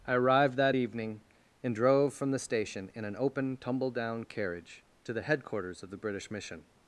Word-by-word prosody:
I 130 - +1
arrived 130 +1 +6
that 135 -1 +5
evening, 115 -4 -2 0.4
and 125 -2 -2
drove 135 +4 +6
from 140 -1 -2
the 135 - +1
station 100 -4 -3
in 115 - -8
an 105 -1 -6
open, 135 0 -1
tumble 130 +1 -2
down 115 -1 -3
carriage 85 -7 -7 0.2
to - - -6
the - - -4
headquarters 105 - -2
of 100 - -14
the 100 - -10
British 100 -3 -6
Mission. - - -9
125 Hz, 190 wpm, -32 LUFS, 105-130 Hz, 0.4 s, arrived